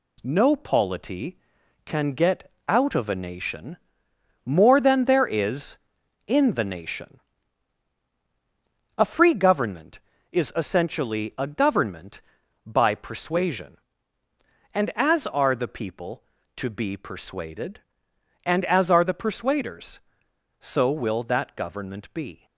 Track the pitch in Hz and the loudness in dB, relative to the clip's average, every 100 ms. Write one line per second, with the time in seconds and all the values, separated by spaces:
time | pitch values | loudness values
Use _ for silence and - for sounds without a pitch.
0 | _ _ 123 165 262 302 - 123 98 90 | _ _ -2 2 2 2 2 2 2 -2
1 | - 90 139 - _ _ _ _ - 151 | -6 -8 -8 -10 _ _ _ _ -6 -2
2 | 147 135 170 185 - _ - 202 277 143 | -2 2 0 0 -8 _ 0 2 2 0
3 | 104 95 90 90 - 78 101 180 _ _ | -2 -4 -4 -8 -8 -8 -12 -14 _ _
4 | _ _ _ _ - 151 220 269 262 262 | _ _ _ _ 0 4 6 8 6 4
5 | 254 269 262 107 101 139 - - _ _ | 4 4 4 0 0 -2 -10 -18 _ _
6 | _ _ - 269 269 127 101 92 82 - | _ _ 0 2 4 2 -2 -4 -8 -12
7 | - - _ _ _ _ _ _ _ _ | -12 -20 _ _ _ _ _ _ _ _
8 | _ _ _ _ _ _ _ _ _ - | _ _ _ _ _ _ _ _ _ 0
9 | 214 - 339 240 180 156 113 87 78 - | 0 4 4 6 4 4 0 -4 -16 -20
10 | _ _ _ 175 147 165 156 180 170 - | _ _ _ -4 -2 -4 -2 0 0 -2
11 | 123 110 107 - 143 143 294 226 113 85 | -2 -2 -4 -6 -8 0 2 2 -2 -6
12 | 92 - _ _ _ _ - 113 113 107 | -16 -20 _ _ _ _ -2 2 2 0
13 | - 113 - 170 185 107 73 82 _ _ | -8 -12 -4 -2 -2 -4 -12 -20 _ _
14 | _ _ _ _ _ _ _ 196 208 - | _ _ _ _ _ _ _ -4 -2 0
15 | 285 330 - 143 135 123 120 - 101 - | 2 2 0 0 2 2 -4 -6 -8 -8
16 | 87 113 _ _ _ - 123 104 104 98 | -12 -12 _ _ _ -8 -6 -4 -4 -4
17 | - 92 - 92 80 82 147 208 _ _ | -10 -12 -10 -8 -8 -8 -10 -10 _ _
18 | _ _ _ _ - 180 185 185 170 175 | _ _ _ _ -2 -2 2 2 4 4
19 | 175 - 220 - 247 294 110 85 - - | 4 -2 -6 -2 -2 -2 -4 -10 -16 -18
20 | _ _ _ _ _ _ - 147 127 156 | _ _ _ _ _ _ -4 0 2 2
21 | 113 113 117 127 135 - 87 95 95 98 | 0 -2 0 -2 -2 -8 -6 -6 -8 -10
22 | - - 127 80 _ | -10 -10 -10 -14 _